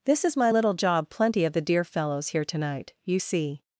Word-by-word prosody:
"This 290 +5 +3
is 335 -4 +1
my 240 -4 +4
little 225 -2 +4
job 170 -3 +1
plenty 220 -5 +1
of 160 - 0
the 165 - +1
dear 175 +2 +2
fellows 150 -3 -3
here 155 -2 -1
tonight, 150 -4 -5
you 185 -1 0
see. 150 -6 -3
175 Hz, 220 wpm, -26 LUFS, 150-220 Hz, -, my